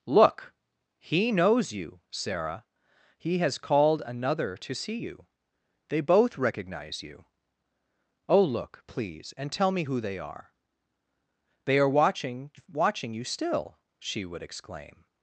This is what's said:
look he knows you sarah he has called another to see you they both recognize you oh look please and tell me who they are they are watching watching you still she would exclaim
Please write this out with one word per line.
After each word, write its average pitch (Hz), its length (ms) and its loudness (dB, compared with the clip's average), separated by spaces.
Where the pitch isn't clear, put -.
look - 460 6
he 202 340 0
knows 202 400 4
you 90 280 -8
sarah 82 560 -6
he 175 180 -2
has 165 220 0
called 151 440 4
another 120 540 -4
to - 160 -10
see 214 240 -8
you 101 300 -10
they 151 100 0
both 202 380 4
recognize 92 640 -4
you 76 240 -16
oh 196 160 8
look 120 440 -2
please 95 500 -8
and 143 160 -8
tell 190 200 0
me 180 120 -2
who 127 180 -2
they 98 180 -6
are - 340 -12
they 139 160 4
are 139 80 4
watching 143 640 0
watching 147 420 -2
you 113 120 -6
still 294 520 -6
she - 260 -8
would 85 160 -10
exclaim 78 640 -16